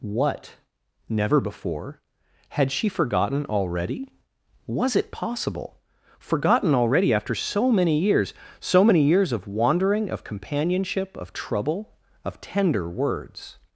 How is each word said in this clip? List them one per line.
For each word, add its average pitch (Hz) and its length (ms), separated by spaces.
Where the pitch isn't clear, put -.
What! 113 520
Never 110 320
before? 98 600
Had 139 220
she - 180
forgotten 120 560
already? 95 640
Was 214 300
it - 160
possible? 180 640
Forgotten 165 560
already 123 400
after 107 220
so 247 360
many 175 280
years 160 340
so - 240
many 185 200
years 165 280
of 104 140
wandering, 175 640
of - 140
companionship, 180 920
of - 160
trouble, 151 600
of - 160
tender 123 480
words! 95 680